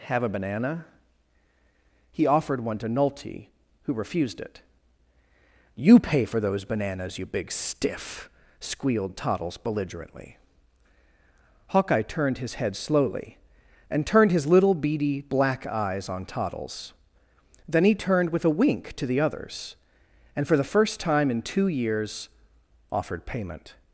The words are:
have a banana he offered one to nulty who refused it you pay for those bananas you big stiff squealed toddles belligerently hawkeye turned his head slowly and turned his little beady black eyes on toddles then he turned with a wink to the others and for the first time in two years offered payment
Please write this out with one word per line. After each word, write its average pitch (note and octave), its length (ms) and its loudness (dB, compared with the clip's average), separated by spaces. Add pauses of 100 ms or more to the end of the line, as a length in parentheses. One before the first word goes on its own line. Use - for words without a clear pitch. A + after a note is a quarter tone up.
have B2 180 0
a A#2 60 -2
banana G#2 560 -4 (1300)
he D#3 140 0
offered C#3+ 360 2
one A2 180 -4
to A#2 80 -6
nulty C3+ 640 -2 (340)
who D3 100 -4
refused A#2 460 -2
it - 220 -14 (1120)
you G3 240 10
pay C3+ 260 2
for A#2 140 -2
those G2 260 -2
bananas F#2+ 540 -6
you F#2 60 -6
big F2 260 -6
stiff - 760 -8 (300)
squealed G#2 560 -4
toddles F#2 420 -4
belligerently F#2+ 800 -8 (1300)
hawkeye F#3 340 4
turned C3+ 380 -2
his B2 160 -8
head G#2+ 200 -2
slowly - 600 0 (520)
and D3 160 0
turned A3 260 6
his D#3 160 2
little F#3+ 260 8
beady D3 480 -2
black C3+ 460 0
eyes G2+ 440 -2
on F#2 160 -6
toddles - 680 -8 (720)
then E3 160 4
he G#3+ 100 6
turned F3+ 380 0
with E3+ 140 -2
a E3 40 6
wink D#3 440 0
to - 120 -6
the B2+ 140 0
others - 560 -4 (600)
and C#3+ 120 -2
for D#3+ 100 6
the C#3 60 2
first G#3+ 360 0
time D3 300 2
in A#2 120 0
two G3 260 0
years A2 640 -2 (600)
offered F2+ 360 -4
payment F2+ 500 -8 (180)